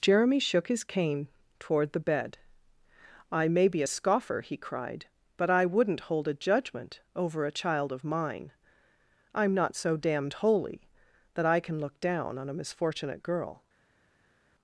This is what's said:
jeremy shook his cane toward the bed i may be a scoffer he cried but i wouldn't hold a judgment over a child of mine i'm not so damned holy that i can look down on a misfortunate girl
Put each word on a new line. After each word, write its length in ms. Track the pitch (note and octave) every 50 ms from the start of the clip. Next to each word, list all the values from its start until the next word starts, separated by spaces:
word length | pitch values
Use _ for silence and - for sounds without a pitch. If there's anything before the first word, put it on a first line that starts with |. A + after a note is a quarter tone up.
jeremy 380 | - G3 G3 G#3 A#3 B3 C4+ C#4
shook 280 | - - - F3 E3+
his 160 | - B3 A3+ -
cane 440 | - - - E3+ D#3 D3 C#3+ D3 - _ _ _ _ _ _
toward 340 | - - E3 D3 D3+ D3 -
the 60 | E3
bed 400 | D#3 F3 D#3 C3+ A#2 - - - _ - - - _ _ _ _ _ _ _ - - - - - - _
i 160 | - D#3+ D#3+
may 200 | D#3+ E3+ F3 F#3
be 160 | F#3 F3+ E3
a 40 | C#3
scoffer 540 | C3+ - - - F#3+ G3 B3 - - - G#2+
he 160 | A2+ - D3+
cried 520 | - - - - B2 B2 B2 A#2+ - - _ _ _ _ _ _
but 140 | - F3 E3+
i 160 | F3+ F3+ F#3
wouldn't 420 | F3+ F3 A3 A#3+ G#3 E3+ - -
hold 180 | - E3+ D#3 D3+
a 80 | D#3 D3
judgment 680 | - - F#3 G3+ C4 C4 - - - B2 - - - _ _ _
over 280 | - F3+ E3+ D#3 D#3 D3
a 60 | D3
child 400 | - - - F3+ D#3+ D3 C#3+ C#3
of 140 | C3 C3 -
mine 480 | D3+ D#3 E3 D#3+ C#3+ A2 E2+ - D3 _ _ _ _ _ _ _ _ _ _ _ _ _ _ _ _ -
i'm 200 | - G#3+ G3 F#3+
not 220 | F#3+ E3 - -
so 220 | - - E3+ D#3+
damned 380 | D3+ D3 E3 D3+ D3 C#3 C#3+ -
holy 520 | - - A3 A3 F#3+ C#3 - - - _ _ _ _ _ _ _ _ _ _ _
that 120 | - E3
i 140 | E3 E3 F3
can 200 | E3 - D#3+ D#3
look 200 | D3 C#3+ _ _
down 380 | - F3 F3+ E3 C3 - A#2+
on 100 | C3 C3+
a 120 | C#3 C#3 E3+
misfortunate 640 | - - - _ F3 D#3+ D#3 - - C#3 - -
girl 420 | - - F3 F3 B2 D#2+ - - _ _ _ _ _ _ _ _ _ _ _ _ _ _ _ _ _ _ _ _